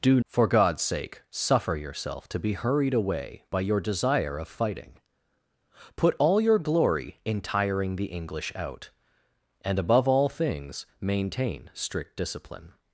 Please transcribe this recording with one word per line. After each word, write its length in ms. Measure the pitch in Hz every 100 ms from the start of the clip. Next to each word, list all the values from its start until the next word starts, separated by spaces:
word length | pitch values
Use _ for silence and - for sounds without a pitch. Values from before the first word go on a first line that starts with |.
"Do 180 | 131 131
for 220 | - - 110
God's 340 | 113 92 82
sake, 420 | - 80 - - _
suffer 460 | - - 127 -
yourself 540 | 78 73 - - 69 -
to 100 | 90
be 140 | 107
hurried 400 | 98 117 143 139
away 500 | 127 98 80 62 - _
by 120 | 95
your 200 | 95 104
desire 560 | 98 95 127 139 73 71
of 100 | 80
fighting. 520 | - 110 95 - - _ _ _ _ _ _ _ - -
Put 200 | - 170 -
all 200 | 151 202
your 200 | 220 220
glory 600 | 151 165 123 78 64 -
in 160 | - 104
tiring 540 | - 101 101 98 95
the 100 | 95
English 480 | 101 87 80 78 -
out; 360 | - 80 64 - _ _ _ _ _ _ _
and, 160 | 98 95
above 300 | 90 120 131
all 220 | 131 139
things, 560 | - 160 73 71 - - _
maintain 680 | 95 101 98 123 127 67 -
strict 420 | - - 90 -
discipline." 580 | - 92 - - - 82 _ _